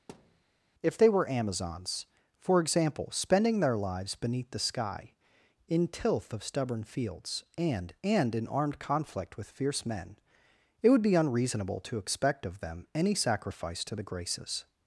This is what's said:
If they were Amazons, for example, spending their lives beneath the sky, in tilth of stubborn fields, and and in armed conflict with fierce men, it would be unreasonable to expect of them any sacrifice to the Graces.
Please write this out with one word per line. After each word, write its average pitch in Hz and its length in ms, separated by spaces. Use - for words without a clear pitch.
If 160 140
they 226 120
were 190 200
Amazons, 92 760
for 180 220
example, 160 520
spending 214 500
their 131 160
lives 95 380
beneath 123 360
the 110 80
sky, - 540
in 170 200
tilth - 460
of 104 100
stubborn 123 400
fields, - 600
and 113 360
and 175 320
in 117 120
armed 143 320
conflict 143 580
with 107 120
fierce - 360
men, 98 320
it 220 80
would 262 120
be 208 140
unreasonable 120 680
to - 160
expect - 480
of 92 140
them 85 340
any 190 220
sacrifice - 680
to - 100
the 107 80
Graces. - 640